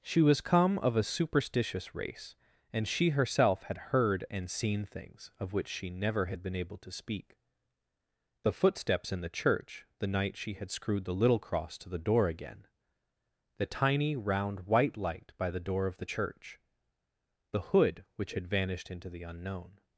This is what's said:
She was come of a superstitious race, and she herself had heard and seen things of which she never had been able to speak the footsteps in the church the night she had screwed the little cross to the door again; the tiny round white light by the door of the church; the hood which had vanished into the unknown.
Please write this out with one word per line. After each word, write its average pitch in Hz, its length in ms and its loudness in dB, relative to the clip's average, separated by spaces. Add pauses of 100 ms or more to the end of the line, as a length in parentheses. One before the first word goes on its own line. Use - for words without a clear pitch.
She - 200 2
was 147 200 8
come 185 380 4
of 120 160 2
a 110 80 4
superstitious - 880 -2
race, - 420 -10 (380)
and 110 140 0
she 170 220 2
herself 135 540 4
had - 140 -6
heard 107 540 2
and 92 180 -6
seen 104 340 -2
things - 560 -14
of 92 140 -6
which 98 140 0
she - 240 -8
never 101 340 -2
had 90 160 -8
been 92 140 -4
able 92 220 -6
to - 140 -16
speak - 460 -8 (1040)
the 107 100 2
footsteps - 580 0
in 90 100 -4
the 85 80 -6
church - 560 -2 (140)
the 101 80 -2
night 98 280 0
she 104 200 -8
had 98 160 -10
screwed 101 340 -2
the 92 80 -4
little 113 240 4
cross 82 400 -4
to - 120 -16
the 87 100 -4
door 104 280 4
again; 80 380 -8 (920)
the 104 100 -2
tiny 143 480 0
round 101 460 0
white 113 360 2
light 90 400 -6
by 90 140 -2
the 90 80 -4
door 95 260 -2
of 92 120 -4
the 90 100 -10
church; - 560 -6 (920)
the - 240 -2
hood 127 300 4 (100)
which - 200 -6
had 90 120 -4
vanished 95 460 -2
into 90 180 -10
the 85 140 -10
unknown. 87 560 -10 (160)